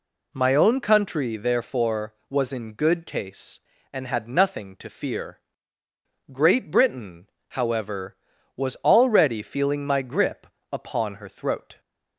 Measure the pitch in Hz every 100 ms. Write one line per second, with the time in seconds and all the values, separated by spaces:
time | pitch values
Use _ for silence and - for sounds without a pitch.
0 | _ _ _ 135 127 135 196 254 226 214
1 | 202 160 127 110 113 120 - 127 117 110
2 | 107 _ _ 139 131 131 113 107 156 170
3 | 165 131 98 - - - _ _ _ 135
4 | 127 123 110 139 190 - 98 95 110 -
5 | 139 107 85 90 _ _ _ _ _ _
6 | _ _ - 131 156 240 160 196 254 127
7 | 101 85 95 _ _ - 120 113 101 101
8 | 95 _ _ _ _ - 131 - 147 208
9 | 254 208 147 110 - 143 139 143 143 139
10 | 127 151 185 - - _ _ 135 - 123
11 | 107 101 101 - 139 117 _ - _ _
12 | _